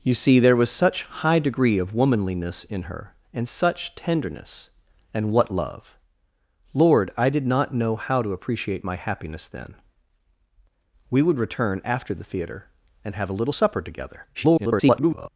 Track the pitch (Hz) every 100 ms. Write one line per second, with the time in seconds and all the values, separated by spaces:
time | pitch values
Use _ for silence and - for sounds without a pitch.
0 | 131 120 - 127 123 123 117 - 180 -
1 | - - 156 165 143 120 127 98 90 110
2 | 139 113 95 90 87 - - 98 - -
3 | - _ _ 123 120 - 175 - - -
4 | - 165 95 78 - - - _ _ _
5 | _ 110 107 113 - 92 76 - - _
6 | _ _ _ _ _ _ _ 135 165 131
7 | 95 - 127 143 127 131 - 123 113 110
8 | - 131 110 92 - 113 - 95 92 90
9 | - 98 80 78 - 64 55 - _ _
10 | _ _ _ _ _ _ _ _ _ _
11 | _ 127 165 139 110 - 113 95 117 123
12 | - 92 - 95 85 - - _ _ _
13 | 110 107 95 98 120 135 214 - 85 -
14 | 65 - - - 151 165 104 107 131 123
15 | 165 151 -